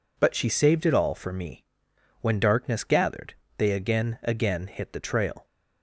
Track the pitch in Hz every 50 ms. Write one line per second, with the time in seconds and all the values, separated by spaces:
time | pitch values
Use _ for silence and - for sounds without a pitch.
0 | _ _ _ _ - - - - - 113 - - 151 147 165 160 - 170 143 101
1 | 85 76 73 - - 92 92 92 90 78 64 - _ _ _ _ _ _ _ _
2 | _ _ _ _ - 113 110 101 107 117 117 123 - - 117 104 - _ 147 -
3 | 98 82 - 50 - - - _ _ _ _ - 107 104 98 98 92 113 110 113
4 | 113 117 117 - - 117 113 110 117 101 92 85 90 98 - - 98 _ - 80
5 | - - - 117 104 82 - - - _ _ _ _ _ _ _